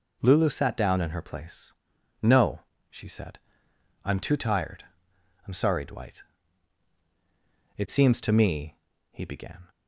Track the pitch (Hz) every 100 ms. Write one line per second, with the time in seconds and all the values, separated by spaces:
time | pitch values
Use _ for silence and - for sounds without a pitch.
0 | _ _ 117 151 160 - 131 - 101 92
1 | 82 82 - 76 78 - - _ _ _
2 | _ _ 113 127 90 62 _ _ _ -
3 | 90 - - - _ _ _ _ _ _
4 | - 98 - 147 117 101 80 - - _
5 | _ _ _ _ - 92 107 85 71 58
6 | 64 - - _ _ _ _ _ _ _
7 | _ _ _ _ _ _ _ - 104 -
8 | 135 117 - 110 104 76 73 _ _ _
9 | _ - 87 - - 82 87 _